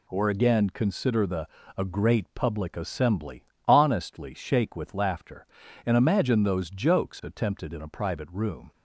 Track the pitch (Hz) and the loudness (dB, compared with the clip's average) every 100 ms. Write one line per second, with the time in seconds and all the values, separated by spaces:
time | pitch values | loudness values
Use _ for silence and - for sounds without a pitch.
0 | _ 95 104 98 120 113 101 - 104 - | _ -2 -2 2 2 4 2 0 -2 0
1 | 131 117 98 85 76 - - - 98 92 | 0 0 0 -2 -8 -16 -14 -6 -4 0
2 | 110 120 - - 123 107 90 87 - - | 2 2 -2 -4 -4 -2 -6 -6 -10 -2
3 | 127 98 73 64 _ _ - 135 151 101 | 0 0 -4 -14 _ _ 4 6 6 0
4 | - - 71 - - 131 107 87 78 95 | -4 -12 -12 -12 -2 0 0 -6 -8 -2
5 | 101 85 - - - - - - - 120 | -2 -2 -10 -20 -20 -20 -20 -10 2 4
6 | 139 202 127 110 101 92 87 95 135 175 | 4 4 4 4 4 2 -2 -2 2 2
7 | - - - - 104 101 85 78 78 - | 0 -8 -14 -4 -4 -4 -8 -8 -10 -4
8 | 101 82 78 90 110 98 60 _ | -4 -4 -6 -4 -4 -4 -14 _